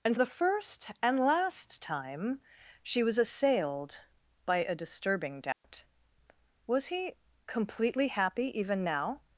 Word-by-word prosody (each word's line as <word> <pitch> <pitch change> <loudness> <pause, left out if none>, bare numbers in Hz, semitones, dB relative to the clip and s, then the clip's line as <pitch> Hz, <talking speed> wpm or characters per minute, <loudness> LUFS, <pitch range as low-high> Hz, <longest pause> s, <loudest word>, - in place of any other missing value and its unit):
And 230 +1 +2
the 255 - +5
first 370 - 0
and 245 +3 +3
last 325 +8 +2
time 155 - -5 0.4
she 245 - +3
was 230 0 +2
assailed 155 - +3 0.5
by 180 0 +2
a 175 +1 -1
disturbing 165 -3 -1
doubt. - - -6 0.8
Was 260 +4 +2
he 360 0 -3 0.3
completely 235 +4 0
happy 215 +4 -1
even 200 -2 -1
now? 175 - -2
230 Hz, 120 wpm, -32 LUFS, 175-265 Hz, 0.8 s, the